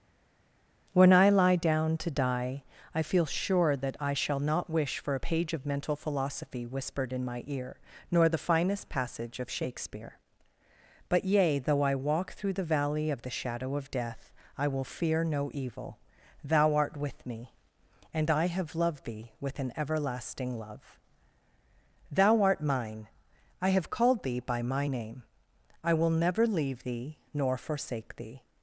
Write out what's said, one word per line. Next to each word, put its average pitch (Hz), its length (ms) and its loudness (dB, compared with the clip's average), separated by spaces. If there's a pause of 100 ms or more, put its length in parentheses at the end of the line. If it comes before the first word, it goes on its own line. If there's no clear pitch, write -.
(920)
When 180 200 10
I 190 160 8
lie 185 280 6
down 160 420 2
to 160 120 -4
die 127 520 -2 (320)
I 160 80 0
feel 170 240 2
sure 170 500 2
that 131 240 -4
I 143 140 -2
shall 139 240 -2
not 151 320 0
wish 156 280 0
for 139 160 -2
a 131 60 -2
page 165 340 2
of 135 140 -6
mental 143 300 -2
philosophy 139 680 -4
whispered 127 480 -6
in 127 120 -4
my 123 220 -4
ear, 131 340 -6 (320)
nor 170 180 6
the 156 80 0
finest 180 500 0
passage 123 520 -6
of 123 100 -6
Shakespeare; - 720 -8 (920)
but, 180 140 2
'Yea, 185 340 4
though 143 240 2
I 139 140 2
walk 147 380 -2
through 196 200 -4
the 175 160 -4
valley 151 400 0
of 131 120 -4
the 127 80 -8
shadow 127 460 -4
of 139 140 -6
death, 120 400 -6 (260)
I 143 120 0
will 135 160 -2
fear 160 400 0
no 143 300 0
evil; 117 440 -6 (460)
Thou 151 320 4
art 147 200 0
with 143 300 -6
me,' 117 260 -10 (640)
and 156 160 0
'I 156 160 2
have 175 300 -4
loved 165 280 0
thee 113 360 -10
with 139 180 -4
an 131 180 -4
everlasting 135 800 -4
love.' 110 400 -12 (1160)
'Thou 202 300 4
art 196 200 2
mine, 113 460 -2 (520)
I 190 100 0
have 185 200 2
called 247 320 2
thee 123 180 -2
by 120 220 -2
my 135 240 -2
name.' 127 400 -6 (580)
'I 170 120 2
will 165 160 2
never 175 360 4
leave 147 380 0
thee 123 360 -6 (140)
nor 131 220 0
forsake - 600 -6
thee.'" 117 260 -12 (200)